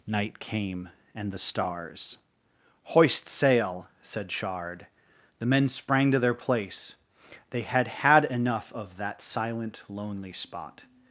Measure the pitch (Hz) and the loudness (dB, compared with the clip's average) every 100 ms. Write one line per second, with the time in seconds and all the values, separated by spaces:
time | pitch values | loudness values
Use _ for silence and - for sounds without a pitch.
0 | - 107 104 - - 110 101 90 92 _ | -2 -2 -2 -8 -6 -4 -2 -6 -10 _
1 | _ 110 104 95 - - 90 87 82 71 | _ -8 -6 -4 -4 -2 -4 -4 -10 -12
2 | - - _ _ _ _ _ _ - 165 | -14 -16 _ _ _ _ _ _ 4 6
3 | 160 - - - 139 123 101 90 87 _ | 6 4 -6 2 4 6 2 -4 -12 _
4 | - 110 95 - 98 92 87 87 - _ | -10 -8 -6 -6 -4 -4 -6 -10 -16 _
5 | _ _ _ _ 123 135 139 - - 135 | _ _ _ _ 2 2 2 -2 0 4
6 | 139 135 123 120 - 120 98 - - - | 4 4 4 0 0 0 0 -10 -12 -16
7 | _ _ - - _ 120 107 127 120 - | _ _ -20 -20 _ -6 0 0 0 0
8 | 139 151 147 120 120 110 - 120 92 90 | 6 6 6 0 0 -2 -6 -10 -10 -6
9 | 101 - - 117 113 113 113 - - 101 | -8 -6 -6 -4 -4 -4 -8 -10 -12 -8
10 | 104 101 95 90 - 87 76 - - _ | -8 -8 -10 -12 -12 -12 -12 -16 -20 _
11 | _ | _